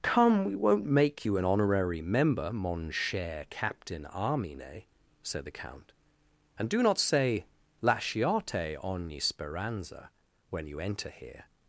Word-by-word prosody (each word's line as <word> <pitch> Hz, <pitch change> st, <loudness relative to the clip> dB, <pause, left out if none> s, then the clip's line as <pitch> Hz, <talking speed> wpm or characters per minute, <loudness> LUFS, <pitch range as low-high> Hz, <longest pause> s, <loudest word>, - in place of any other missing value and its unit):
'Come, 235 Hz, -4 st, +6 dB
we 100 Hz, -, -2 dB
won't 105 Hz, 0 st, +3 dB
make 145 Hz, -3 st, +3 dB
you 100 Hz, -3 st, +2 dB
an 90 Hz, -, 0 dB
honorary 95 Hz, -4 st, +2 dB
member, 125 Hz, -, +2 dB
mon 85 Hz, -6 st, -4 dB
cher 85 Hz, -5 st, -3 dB
Captain 75 Hz, -4 st, -6 dB
Armine,' 90 Hz, -, -5 dB, 0.4 s
said -, -, -5 dB
the -, -, -12 dB
Count; -, -, -14 dB, 0.7 s
'and 110 Hz, +2 st, -2 dB
do 245 Hz, -, +2 dB
not 205 Hz, -4 st, +5 dB
say 130 Hz, -, +3 dB, 0.3 s
Lasciate 80 Hz, -2 st, +1 dB
ogni 85 Hz, -6 st, -6 dB
speranza 95 Hz, +5 st, -4 dB, 0.4 s
when 75 Hz, -, -6 dB
you 75 Hz, +1 st, -10 dB
enter 100 Hz, +3 st, -5 dB
here. -, -, -17 dB
100 Hz, 135 wpm, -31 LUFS, 85-120 Hz, 0.7 s, Come